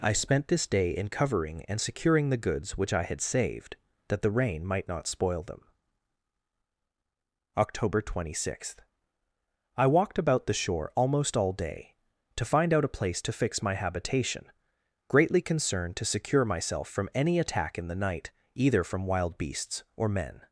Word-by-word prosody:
I 105 - +3
spent 135 +7 +2
this 175 -3 +2
day 95 -3 +2
in 100 +3 -4
covering 85 - -1
and 105 +2 -4
securing 155 +4 +3
the 130 - +2
goods - - -3
which - - -1
I - - +2
had - - -6
saved, - - -1 0.3
that 105 0 -2
the 110 - +2
rain 110 -9 0
might 95 -1 -2
not - - -5
spoil 90 -3 -1
them. - - -14 1.9
October 105 - +1
twenty 85 -7 -7
sixth., - - -5 1.0
I 135 +2 +5
walked 180 +8 +4
about 145 -9 +3
the 105 - +1
shore 85 -7 -1
almost 140 +3 +2
all 95 -1 +2
day, 95 - -8 0.4
to - - -1
find 155 +8 +3
out 155 -2 +5
a 135 - -2
place 90 -4 -2
to - - -2
fix - - -1
my 100 -1 0
habitation, 95 +7 -2 0.6
greatly 165 +6 +6
concerned 100 - -1
to - - -4
secure 115 +6 +2
myself 105 -4 -3
from 100 -2 -4
any 170 +6 +2
attack 160 - -2
in 85 - -7
the 85 - -6
night, 95 -4 -3 0.2
either 135 +2 +4
from 95 -2 -5
wild 90 -3 -1
beasts - - -5
or 110 - 0
men. 95 -3 -4
105 Hz, 170 wpm, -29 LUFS, 95-140 Hz, 1.9 s, greatly